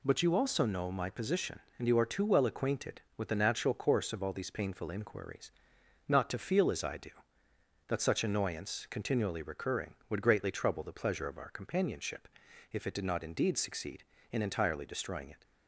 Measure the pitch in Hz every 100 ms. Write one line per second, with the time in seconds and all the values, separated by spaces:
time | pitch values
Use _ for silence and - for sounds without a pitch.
0 | 135 135 170 180 269 - 120 95 90 95
1 | 90 - 110 180 - - - - 120 117
2 | 117 - 208 175 123 - 131 139 - -
3 | _ - 110 104 107 117 139 123 - 120
4 | - 104 98 95 92 - 98 - 82 92
5 | 104 - 50 - - _ _ _ _ _
6 | - 139 117 120 - 196 160 87 69 76
7 | - - _ _ _ _ _ _ - 113
8 | - 113 107 101 98 80 98 - - 117
9 | - 127 104 82 78 78 127 120 80 -
10 | _ 104 113 107 98 - 113 80 78 -
11 | 110 90 73 67 71 - 98 180 175 76
12 | - - - - _ - - 107 98 101
13 | 95 87 80 85 185 151 - - 71 65
14 | _ _ _ 113 104 - 98 76 71 -
15 | - 85 69 73 _ _